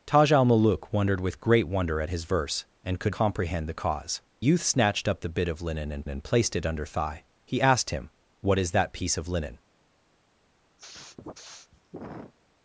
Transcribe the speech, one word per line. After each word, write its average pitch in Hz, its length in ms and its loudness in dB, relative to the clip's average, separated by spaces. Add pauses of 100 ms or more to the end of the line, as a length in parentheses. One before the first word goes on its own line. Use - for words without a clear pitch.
Taj 147 260 6
al 135 140 6
Muluk 110 460 4
wondered 98 300 2
with 92 180 -4
great 110 280 4
wonder 82 340 0
at 78 80 -4
his 82 160 -4
verse, 80 420 -2 (180)
and 92 160 -2
could 98 160 -2
comprehend 87 580 -2
the 80 60 -6
cause. - 480 -4 (160)
Youth 160 240 2
snatched 107 460 0
up 95 120 -2
the 90 80 -6
bit 87 200 0
of 80 120 -6
linen 78 300 -4
and 71 180 -8
and 69 160 -8
placed - 320 0
it 85 100 -2
under 76 200 -4
thigh, 78 380 -6 (200)
he 123 160 -4
asked 131 300 2
him, 65 200 -8 (300)
"What 98 180 2
is 92 140 -2
that 95 200 0
piece - 260 -4
of 82 100 -6
linen?" 80 300 -4 (3000)